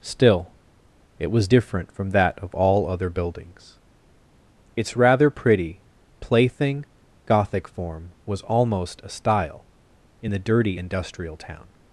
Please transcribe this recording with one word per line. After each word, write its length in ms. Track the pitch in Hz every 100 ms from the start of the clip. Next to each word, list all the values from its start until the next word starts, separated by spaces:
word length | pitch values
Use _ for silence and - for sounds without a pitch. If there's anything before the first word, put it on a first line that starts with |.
Still, 540 | - - 123 92 90 _ _ _ _ _ _ _
it 80 | 82
was 200 | 113
different 460 | 95 123 - 92 -
from 200 | - 98
that 280 | 98 90 -
of 160 | 90
all 340 | - 95 98 85
other 200 | 90 92
buildings. 720 | 90 87 - 90 - - _ _ _ _ _ _ _ _ _ _ -
Its 180 | 107
rather 340 | 123 123 131 147
pretty, 540 | - 123 104 82 - _ _ _ _
plaything, 640 | - 120 123 - 139 143 147 _ _ _
Gothic 420 | - 107 101 98 -
form 480 | - 85 80 87 _
was 160 | - 98
almost 600 | - 117 120 101 90 -
a 60 | -
style, 580 | - 113 107 80 - _ _ _ _ _ _
in 100 | 113
the 100 | 101
dirty 400 | 95 113 110 90
industrial 600 | 90 95 85 - 85 78
town. 340 | - 87 - _ _